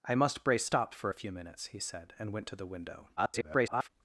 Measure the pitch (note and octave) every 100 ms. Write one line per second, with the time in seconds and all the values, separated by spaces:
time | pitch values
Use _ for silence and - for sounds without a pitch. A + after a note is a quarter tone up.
0 | - B2 C#3+ - - A#2 - C3+ A2+ -
1 | G#2 - G#2 F#2 E2+ - - G2+ - F2+
2 | E2+ - G#2+ G#2+ - G2 F#2 F2+ E2+ -
3 | - - - - - C3+ A#2+ A#2 - _